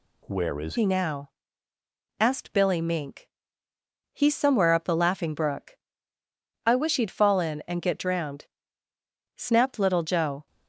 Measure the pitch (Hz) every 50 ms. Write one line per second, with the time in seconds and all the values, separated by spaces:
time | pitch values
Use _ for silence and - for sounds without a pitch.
0 | _ _ _ _ _ - 101 95 87 82 73 73 78 80 - 240 220 190 190 185
1 | 185 160 147 139 143 _ _ _ _ _ _ _ _ _ _ _ _ _ _ _
2 | _ _ _ _ 220 247 269 - - - _ 196 196 196 185 165 165 165 170 160
3 | 143 139 - - - _ _ _ _ _ _ _ _ _ _ _ _ _ _ _
4 | _ _ _ - 285 294 - - - 285 269 233 175 165 165 165 _ - 165 165
5 | 175 175 190 - 175 156 151 - 160 151 139 135 _ - - _ _ _ _ _
6 | _ _ _ _ _ _ _ _ _ _ _ _ _ 233 247 254 285 320 - -
7 | 233 196 - - 208 202 202 190 170 160 151 151 - - 175 175 - 185 151 -
8 | - 185 180 180 160 143 143 143 - _ _ _ _ _ _ _ _ _ _ _
9 | _ _ _ _ _ _ _ - - - 226 226 247 262 - - 196 190 185 175
10 | 165 - 185 170 160 147 139 139 - _ _ _ _